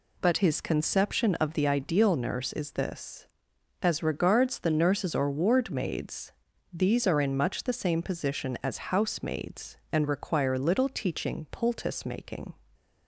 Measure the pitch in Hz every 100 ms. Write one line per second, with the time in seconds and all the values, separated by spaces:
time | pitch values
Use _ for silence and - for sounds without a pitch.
0 | _ _ 175 170 185 147 - 151 - 190
1 | 208 - 220 170 156 160 143 143 139 175
2 | 220 151 120 - - - 147 - 131 -
3 | - - - _ _ _ _ _ 180 160
4 | 156 151 175 220 254 - 170 156 170 202
5 | 175 139 143 143 185 254 247 131 - 60
6 | - - - _ _ _ _ 165 185 240
7 | 214 147 139 135 156 - - - 180 165
8 | 170 175 139 - 135 123 131 - - 190
9 | 220 - - 65 - - - - _ 156
10 | 147 143 - 156 135 131 139 196 269 -
11 | 190 - 139 123 151 - 233 233 - -
12 | - - - - - - _ _ _ _